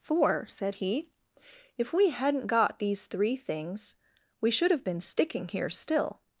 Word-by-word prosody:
"For", 320 +2 +2
said 195 0 -4
he, 215 - -3 0.7
"if 240 +3 -3
we 390 +2 +6
hadn't 280 -2 -1
got 230 -1 +3
these 205 -1 -2
three 210 +6 0
things, 205 - -5 0.4
we 225 +1 +2
should 345 +10 +5
have 315 -7 +1
been 175 -2 -3
sticking 315 - +1
here - - -3
still." 315 -1 0
230 Hz, 160 wpm, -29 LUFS, 200-305 Hz, 0.7 s, we